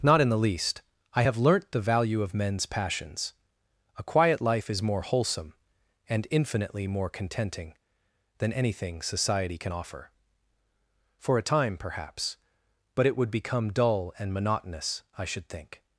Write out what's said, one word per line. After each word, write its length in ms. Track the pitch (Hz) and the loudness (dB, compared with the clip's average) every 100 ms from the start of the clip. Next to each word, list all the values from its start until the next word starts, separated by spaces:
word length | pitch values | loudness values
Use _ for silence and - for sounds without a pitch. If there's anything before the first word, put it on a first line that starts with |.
"Not 180 | 143 156 | 8 6
in 80 | 127 | 6
the 80 | 110 | 4
least. 440 | 110 90 - - _ _ _ | 2 0 -4 -6 _ _ _
I 100 | 123 | 2
have 160 | 120 110 | 2 4
learnt 360 | 131 196 - | 4 4 2
the 80 | 120 | -2
value 400 | 104 117 117 110 | 2 2 2 0
of 120 | 101 | 0
men's 320 | 104 101 98 | 0 0 0
passions. 680 | - - 95 - 80 - - _ _ _ _ _ _ - | -2 -4 -4 -6 -8 -10 -10 _ _ _ _ _ _ -14
A 60 | |
quiet 360 | - 160 165 151 | 0 4 4 4
life 300 | 117 113 - | 2 0 -2
is 140 | 98 | -2
more 180 | 107 98 | 0 -2
wholesome 540 | - 127 113 - 78 _ _ _ _ _ - | 0 0 0 -4 -10 _ _ _ _ _ -4
and 180 | 110 107 | -4 0
infinitely 560 | 156 147 110 101 104 98 | 0 2 -2 -2 -4 -4
more 220 | 98 92 | -2 -4
contenting 640 | - 95 - 104 - 80 - _ _ _ _ _ _ | -4 -6 -4 -4 -6 -12 -16 _ _ _ _ _ _
than 160 | 107 | -2
anything 480 | 127 123 98 92 82 | 0 0 -2 -6 -6
society 560 | - 92 - 98 92 85 | -6 -2 0 0 -2 -4
can 160 | 95 | -6
offer." 400 | 87 85 69 - _ _ _ _ _ _ _ _ _ _ _ | -6 -8 -14 -18 _ _ _ _ _ _ _ _ _ _ _
"For 220 | - 123 | 0 0
a 100 | - | 2
time, 300 | 151 123 90 | 2 2 -2
perhaps; 580 | 92 - 76 - - - _ _ _ _ _ | -8 -8 -10 -8 -10 -10 _ _ _ _ _
but 120 | - | 2
it 100 | 131 | 2
would 160 | 120 117 | 2 0
become 400 | 110 - 127 110 | -2 -2 -2 0
dull 420 | 101 120 104 90 - | 2 2 2 -4 -6
and 140 | 101 | -4
monotonous, 680 | 98 104 110 92 80 - - _ - | 0 0 0 -2 -8 -8 -8 _ -10
I 60 | |
should 240 | 92 98 85 | -8 -8 -10
think." 340 | 85 73 - _ | -14 -14 -20 _